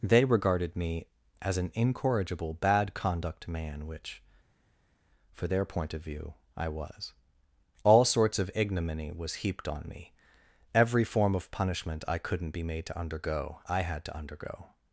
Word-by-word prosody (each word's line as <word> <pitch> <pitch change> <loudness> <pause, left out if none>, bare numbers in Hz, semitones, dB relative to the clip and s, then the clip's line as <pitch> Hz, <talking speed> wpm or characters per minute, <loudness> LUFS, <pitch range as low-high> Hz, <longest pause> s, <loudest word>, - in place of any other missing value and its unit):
They 120 +3 +8
regarded 95 - +3
me 85 -2 -4 0.3
as 95 -1 0
an 90 -1 -2
incorrigible 110 - 0
bad 100 +3 +3
conduct 85 -3 -3
man 80 -3 -7
which, 80 0 -10 1.1
for 90 - -4
their 95 +2 +1
point 85 -4 -5
of 80 -1 -7
view, 75 0 -9 0.2
I 80 +1 -3
was. 75 -1 -8 0.7
All 110 +4 +10
sorts 110 -3 +4
of 95 0 -1
ignominy 85 -7 -1
was 85 -2 -6
heaped - - -4
on - - -5
me. - - -14 0.6
Every 115 0 +6
form 105 -3 +3
of 90 - -4
punishment 90 -4 -3
I 85 +1 0
couldn't 85 -1 -4
be 85 +1 -6
made 80 0 -5
to 95 - -7
undergo 80 -3 -5
I 90 +1 0
had 80 -2 -4
to - - -8
undergo. 75 -1 -11
85 Hz, 155 wpm, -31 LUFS, 80-100 Hz, 1.1 s, All